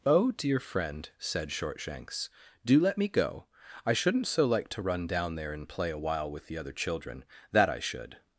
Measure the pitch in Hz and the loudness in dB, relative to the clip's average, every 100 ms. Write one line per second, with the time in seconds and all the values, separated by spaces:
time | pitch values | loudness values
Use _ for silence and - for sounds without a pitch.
0 | 139 165 254 - 143 131 - 95 80 76 | 6 6 4 0 0 0 0 -2 -2 -6
1 | 78 _ - 85 78 - 80 - - 69 | -10 _ -4 -4 -4 -4 -4 -6 -8 -10
2 | 62 - - - - _ 117 143 180 202 | -10 -10 -10 -12 -20 _ 4 6 6 2
3 | 202 - 80 - - _ - - - 117 | 2 2 0 -4 -16 _ -20 -6 0 2
4 | 175 247 254 - 131 113 - - 92 90 | 4 2 0 2 4 2 0 -4 -2 -2
5 | 85 87 85 80 76 76 73 - 87 73 | -2 -2 -2 -4 -6 -8 -8 -4 -4 -2
6 | 78 80 76 76 - 80 73 - - 82 | -2 -2 -4 -8 -8 -8 -8 -6 -4 -4
7 | 64 58 - - - 107 98 60 - 62 | -6 -12 -14 -20 0 4 4 2 -6 -8
8 | 57 - _ | -12 -18 _